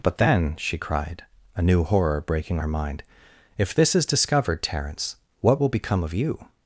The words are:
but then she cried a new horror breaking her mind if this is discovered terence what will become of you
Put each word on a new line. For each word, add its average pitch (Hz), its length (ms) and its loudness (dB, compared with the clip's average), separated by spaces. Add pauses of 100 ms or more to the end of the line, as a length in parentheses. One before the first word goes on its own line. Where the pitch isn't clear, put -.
but 90 140 0
then 87 400 2
she - 200 -6
cried 76 460 -6 (320)
a 92 60 -2
new 87 220 4
horror 78 380 2
breaking 80 380 -2
her 80 80 -2
mind 73 360 -4 (540)
if 101 160 -2
this 160 220 4
is 170 100 2
discovered 131 560 0
terence - 560 -6 (240)
what 139 200 4
will 139 100 2
become 104 340 0
of 80 100 -4
you 127 340 -4 (180)